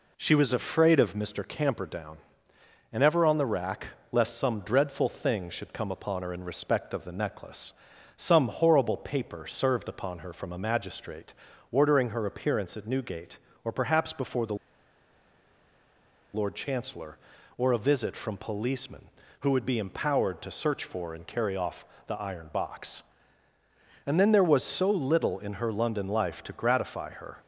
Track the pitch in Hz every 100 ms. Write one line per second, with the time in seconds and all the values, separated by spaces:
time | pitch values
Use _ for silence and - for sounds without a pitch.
0 | _ _ - 151 131 123 - - 160 156
1 | 107 104 104 - - - 147 113 90 85
2 | 78 78 _ _ _ _ _ _ _ 113
3 | 147 170 160 151 127 95 90 101 - -
4 | _ 120 110 - 131 110 98 123 147 -
5 | 127 - 143 107 87 - - - 104 92
6 | - 92 90 90 90 - - 113 - 95
7 | 90 90 104 - - - - - - -
8 | - - - 165 123 - 165 156 110 98
9 | - 143 - 85 76 - 131 123 - -
10 | 92 87 90 - 90 87 101 117 92 -
11 | - 80 - - - - _ 123 147 143
12 | 123 113 104 - 151 120 92 110 101 131
13 | 120 85 87 - _ _ 117 110 123 156
14 | - - 127 123 110 104 _ _ _ _
15 | _ _ _ _ _ _ _ _ _ _
16 | _ _ _ 104 101 98 - 127 - 85
17 | 78 - - - - - 127 120 113 139
18 | 107 - - 101 - 104 120 135 - 73
19 | - _ - - 143 131 113 120 98 -
20 | 147 139 104 90 98 - 151 143 - 92
21 | 85 82 85 - 107 95 90 - - -
22 | - 107 101 90 80 98 82 - - -
23 | _ _ _ _ _ _ _ _ _ -
24 | - 160 208 214 175 135 - - 190 202
25 | 135 160 113 95 101 95 117 104 117 104
26 | 95 110 90 82 - 95 117 127 101 101
27 | 78 - 82 -